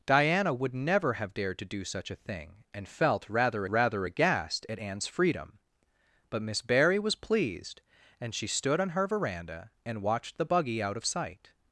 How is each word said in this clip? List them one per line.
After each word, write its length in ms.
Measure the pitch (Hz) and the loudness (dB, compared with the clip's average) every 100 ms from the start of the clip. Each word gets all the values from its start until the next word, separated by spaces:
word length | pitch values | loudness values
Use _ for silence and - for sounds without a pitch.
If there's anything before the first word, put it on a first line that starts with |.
Diana 460 | - 139 147 180 190 | 6 6 6 4 2
would 200 | 123 131 | 0 -2
never 400 | 127 143 196 156 | 0 2 2 2
have 200 | 110 101 | 0 -4
dared 260 | - 98 90 | -2 -2 -4
to 60 | |
do 200 | 95 101 | -6 -6
such 240 | 92 98 - | -4 -6 -6
a 60 | |
thing 480 | - - 92 78 87 _ | -10 -8 -8 -10 -18 _
and 140 | 104 95 | -12 -12
felt 420 | - 156 104 - | 2 4 4 0
rather 360 | 110 123 110 95 | 2 2 2 2
rather 380 | 110 120 107 | 4 4 2
aghast 640 | 90 - 170 120 82 - - | -4 2 2 2 -4 -8 -6
at 80 | 110 | -8
Anne's 320 | 104 98 - | -6 -8 -6
freedom. 500 | - 180 104 78 - _ _ _ _ _ _ _ | 2 2 2 -8 -18 _ _ _ _ _ _ _
But 120 | 113 | -6
Miss 200 | 107 107 | -4 -6
Barry 380 | - 123 160 196 | 2 4 4 2
was 160 | 208 - | -2 -6
pleased, 680 | - 220 135 85 - - _ _ - _ | 0 0 0 -4 -12 -18 _ _ -20 _
and 140 | 120 | -8
she 140 | - 110 | -6 -4
stood 320 | - 135 156 | -2 0 0
on 100 | 190 | 0
her 180 | 170 196 | 0 0
veranda 640 | 214 143 87 85 82 90 _ 117 | 0 -2 -4 -8 -12 -12 _ -8
and 160 | 110 | -2
watched 360 | 101 117 - - | 0 0 -2 -6
the 80 | 165 | 2
buggy 360 | 175 135 113 | 2 2 -2
out 160 | 101 107 | -2 -2
of 80 | - | -4
sight. 460 | 175 117 - - _ _ | -4 -6 -10 -20 _ _